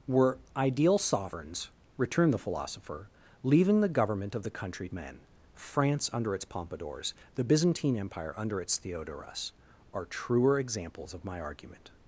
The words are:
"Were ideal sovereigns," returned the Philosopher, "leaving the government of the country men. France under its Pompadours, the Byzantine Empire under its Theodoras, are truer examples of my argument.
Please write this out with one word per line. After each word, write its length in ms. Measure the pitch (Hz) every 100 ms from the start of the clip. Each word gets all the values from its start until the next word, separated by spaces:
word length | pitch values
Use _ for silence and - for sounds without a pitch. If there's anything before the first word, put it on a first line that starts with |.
| -
"Were 320 | 131 131 131 -
ideal 420 | - 135 131 160 196
sovereigns," 720 | - 104 92 82 76 87 - _ _
returned 380 | - 123 - 165
the 60 | 113
Philosopher, 680 | - 80 67 - - 76 107 _ - -
"leaving 380 | 131 147 185 214
the 80 | 202
government 460 | 131 107 101 101
of 80 | 117
the 80 | 107
country 380 | - 95 - 92
men. 320 | 92 73 - - - -
France 560 | - - - 139 147 -
under 220 | 117 110
its 100 | 95
Pompadours, 720 | - 92 85 82 80 69 - - -
the 100 | -
Byzantine 520 | 120 156 175 165 147 117
Empire 380 | 98 92 80 85
under 240 | 110 98
its 180 | 87 -
Theodoras, 760 | 95 85 78 73 76 - - - - - -
are 120 | 101
truer 540 | 85 - - 120 131 139
examples 560 | 127 110 82 - 71
of 100 | 87
my 160 | 98 90
argument. 500 | 76 71 - - - -